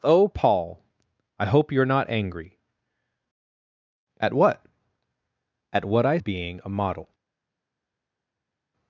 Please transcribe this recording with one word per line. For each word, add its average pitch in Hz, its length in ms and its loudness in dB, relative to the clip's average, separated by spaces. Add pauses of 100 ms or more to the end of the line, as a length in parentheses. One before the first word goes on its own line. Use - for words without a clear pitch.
"Oh, 175 240 4
Paul, 90 540 -2 (560)
I 104 80 -2
hope 139 260 2
you're 131 140 2
not 135 240 0
angry." 92 480 -6 (1600)
"At 110 140 0
what?" 165 320 2 (1040)
"At 98 140 -2
what 113 220 2
I 156 100 0
being 90 480 -6
a 98 40 -10
model." 98 400 -4 (1800)